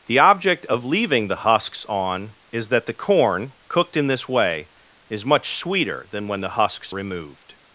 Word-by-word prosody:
The 125 +4 +4
object 190 -2 +6
of 120 +2 -1
leaving 135 - +2
the - - -3
husks 110 0 +1
on 95 0 -4 0.2
is 115 -2 -5
that - - +2
the - - -5
corn, 130 +4 +1
cooked 175 -1 0
in 150 -2 +2
this 130 -2 -1
way, 85 -12 0 0.4
is 105 -2 -7
much 145 +1 +2
sweeter 185 +1 -2
than 105 0 -7
when 100 -1 -4
the 95 - -4
husks - - -1
removed. 90 -8 -10
110 Hz, 180 wpm, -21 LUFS, 100-140 Hz, 0.4 s, object